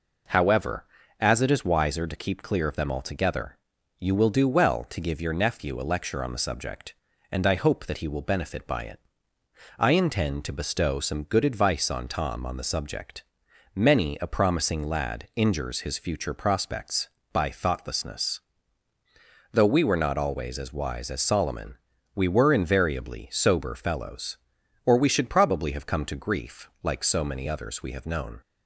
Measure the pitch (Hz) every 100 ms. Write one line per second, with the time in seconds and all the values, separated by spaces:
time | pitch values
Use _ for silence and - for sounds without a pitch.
0 | _ _ _ 92 90 107 - 55 _ _
1 | _ _ 107 113 131 143 90 80 76 78
2 | 82 82 - 95 - 98 78 78 73 67
3 | - - 92 71 - _ _ _ _ _
4 | 92 98 110 120 135 143 123 60 60 -
5 | 82 78 82 80 110 - 76 64 69 87
6 | - 71 64 62 - 62 - 50 - _
7 | _ _ _ 98 95 95 156 - - -
8 | 78 71 71 95 80 - - 60 57 -
9 | _ _ _ _ _ _ - - 117 175
10 | 175 - 73 71 - 71 76 - 78 69
11 | - 76 76 110 139 113 101 80 - 64
12 | 64 - 73 58 62 64 65 82 73 -
13 | - - _ _ _ _ _ 92 123 139
14 | 76 73 92 - 95 82 - 80 73 78
15 | 62 57 - - 110 80 64 - 73 -
16 | - 78 - 71 104 95 - 55 - -
17 | - _ _ - 73 - 90 87 - -
18 | - - - - _ _ _ _ _ _
19 | _ _ _ _ _ 113 104 147 139 87
20 | 76 71 71 65 62 64 65 71 69 60
21 | 60 65 - 107 78 57 52 - _ _
22 | _ - 92 98 143 131 82 95 85 65
23 | 62 57 - - 110 87 64 57 95 76
24 | 50 - - - _ _ _ _ - 123
25 | 143 - 127 185 196 85 78 71 - 80
26 | 73 69 104 101 60 - - _ 82 65
27 | - 90 73 65 69 76 57 - 67 65
28 | 80 80 58 57 _ _